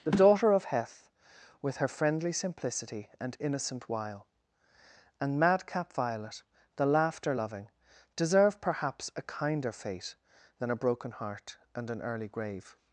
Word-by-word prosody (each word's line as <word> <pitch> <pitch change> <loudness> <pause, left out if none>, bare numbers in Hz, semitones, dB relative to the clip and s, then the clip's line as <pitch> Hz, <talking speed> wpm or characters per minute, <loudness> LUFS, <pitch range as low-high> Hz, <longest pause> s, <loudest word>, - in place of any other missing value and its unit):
The - - 0
"Daughter 200 +4 +9
of 195 -1 +5
Heth," 120 -4 -4 0.5
with 140 -2 -3
her 140 - +2
friendly 155 +4 +1
simplicity 125 - -4
and 125 0 -6
innocent 140 -4 -3
wile, 105 -3 -6 0.9
and 140 +1 -1
Madcap 180 +1 +3
Violet, 110 -3 -4 0.4
the 140 - +3
laughter 155 -1 +3
loving, 110 -3 -5 0.5
deserve 195 +5 +5
perhaps 150 -6 -2
a - - -4
kinder 145 -5 -2
fate 95 -4 -8 0.4
than 120 0 -2
a - - +1
broken 125 0 -1
heart 105 -2 -9 0.2
and 120 -1 -6
an 115 -2 -5
early 115 -2 -5
grave. 105 -3 -8
135 Hz, 140 wpm, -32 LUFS, 115-160 Hz, 0.9 s, Daughter